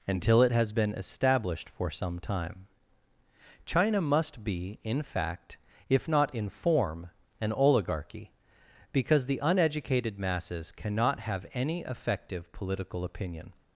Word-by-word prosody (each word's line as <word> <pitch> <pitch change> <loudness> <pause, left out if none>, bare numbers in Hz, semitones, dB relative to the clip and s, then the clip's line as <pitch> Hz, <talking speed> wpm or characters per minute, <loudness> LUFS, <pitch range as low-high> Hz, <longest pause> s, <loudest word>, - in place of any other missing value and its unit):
Until 105 +5 +5
it 125 -1 +6
has 115 -2 +3
been 105 -1 +1
established 105 -3 0
for - - -4
some 90 -1 -4
time, 95 0 -5 1.0
China 200 +4 +3
must 145 - +1
be, 95 0 -4
in 115 +6 -1
fact, 85 - -5 0.3
if 135 +3 +3
not 145 -2 +3
in 110 -4 -3
form, 95 - 0 0.3
an 110 -1 -1
oligarchy, 110 - +2 0.6
because 140 +1 +3
the 135 +1 -1
uneducated 145 - +2
masses 90 -3 -3
cannot 110 +9 0
have 95 -3 -4
any 150 +8 -1
effective 90 - -5
political 95 -2 -5
opinion. 90 -2 -7
110 Hz, 125 wpm, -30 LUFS, 90-135 Hz, 1.0 s, it